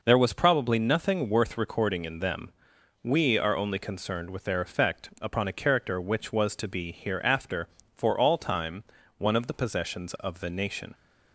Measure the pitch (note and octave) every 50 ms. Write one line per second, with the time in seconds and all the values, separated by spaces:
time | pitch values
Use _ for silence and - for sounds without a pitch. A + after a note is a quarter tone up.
0 | _ A#2+ A#2+ B2+ B2 A#2 - - - F3 F3 D3 B2 A#2+ A#2 A2+ A2 A#2 D3 E3+
1 | - - F#3+ F3+ C#3 G2+ G#2 A#2 A#2 - - A2+ A2 - - - A2 G#2 G2 F2
2 | E2+ E2 E2 E2 F#2 F#2 E2 - - - _ _ _ _ _ _ _ _ _ _
3 | - A#2+ C3+ E3 D#3+ C3 A2 G2 - G#2 F#2+ D#2 G#2 G#2 G2 F#2+ - - G2 F2+
4 | - - F#2 F2 F2 F2 F#2 F#2 - G#2+ F#2+ F2+ F2+ - - - C3+ F2+ D#2+ -
5 | - - - - - G#2+ - A2+ G#2 G2 F#2 - - D3 C3+ A#2+ - - F#2 F2+
6 | F2 F#2+ A2 A2 - - - A2 G#2+ G#2 - - - F#2+ F#2 F#2 E2+ E2+ E2+ -
7 | - G2+ F#2 F2+ - A#2+ C3+ C3+ - - F#2+ E2+ E2 - _ - _ _ _ -
8 | - A2+ G2+ - B2 C#3+ E3+ D#3+ - - G2 F2 E2 D#2+ E2+ G2+ - - _ -
9 | _ _ _ _ - G#2+ A2 A#2 A#2+ C3+ D3+ - C3 A2 - F#2 E2+ - - F#2
10 | F2+ F2 - - - F#2+ F2 - - F2 F2 F#2+ G2+ G2 - - - - - _
11 | _ _ _ _ _ _